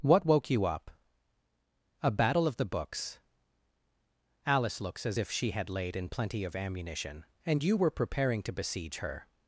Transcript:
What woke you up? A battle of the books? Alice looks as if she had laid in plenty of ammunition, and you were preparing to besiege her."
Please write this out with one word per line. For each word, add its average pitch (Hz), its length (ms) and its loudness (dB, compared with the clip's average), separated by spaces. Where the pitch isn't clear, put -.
What 170 240 6
woke 156 240 4
you 110 160 2
up? 80 240 -4
A 120 80 2
battle 127 380 4
of 131 100 -2
the 127 80 0
books? - 540 -6
Alice 131 340 2
looks - 240 -6
as 117 140 0
if 107 120 -2
she 117 220 -2
had 92 180 -4
laid 92 280 -4
in 92 100 -4
plenty 104 380 -2
of 87 100 -6
ammunition, 85 720 -6
and 147 200 2
you 202 100 4
were 185 160 4
preparing 123 520 0
to 95 100 -4
besiege 87 460 -6
her." 71 280 -6